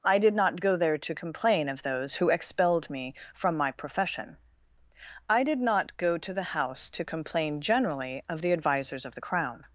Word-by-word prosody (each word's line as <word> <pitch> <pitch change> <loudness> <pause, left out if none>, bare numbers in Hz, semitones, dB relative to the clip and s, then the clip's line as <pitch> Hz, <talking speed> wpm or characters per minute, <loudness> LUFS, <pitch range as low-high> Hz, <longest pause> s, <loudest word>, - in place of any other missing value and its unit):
I 195 0 +6
did 215 +1 +5
not 200 -4 +2
go 195 0 +3
there 165 -3 +2
to 160 +3 -4
complain 165 0 +1
of 135 -1 -6
those 135 0 -2
who 180 - +2
expelled 170 -1 +2
me 130 -2 -7 0.2
from 180 -4 0
my 140 -3 +1
profession. 170 +7 -4 0.9
I 225 +4 +5
did 300 0 +1
not 225 -6 +1
go 170 -1 +1
to 190 +3 -7
the 195 0 -2
House 130 -8 -2
to 170 - -3
complain 155 -2 -3
generally 145 - 0
of 165 -2 -5
the 175 0 +2
advisers 140 -5 0
of - - -10
the - - -11
Crown. - - -3
165 Hz, 190 wpm, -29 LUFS, 145-195 Hz, 0.9 s, I